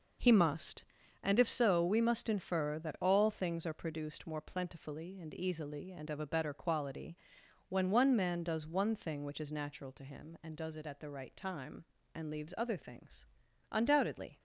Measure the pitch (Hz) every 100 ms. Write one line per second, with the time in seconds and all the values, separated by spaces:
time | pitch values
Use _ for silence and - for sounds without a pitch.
0 | _ _ 240 214 165 160 - - - _
1 | - _ 196 208 233 - 233 170 175 220
2 | 233 233 - 208 - 170 147 151 160 -
3 | 180 196 214 - 175 170 165 156 165 160
4 | 151 - - 156 - 185 180 160 - 147
5 | 170 196 160 - 185 156 147 147 180 175
6 | 151 147 151 160 160 151 - 160 139 135
7 | 143 170 - - - _ _ 190 185 214
8 | 269 233 180 175 165 160 156 175 208 220
9 | 170 143 143 143 147 151 147 - 135 -
10 | 135 139 151 165 160 156 160 156 151 143
11 | 147 143 131 - 190 165 131 160 - _
12 | _ - 156 151 156 180 233 196 - 120
13 | - - - _ _ _ _ - 233 294
14 | 190 - 92 -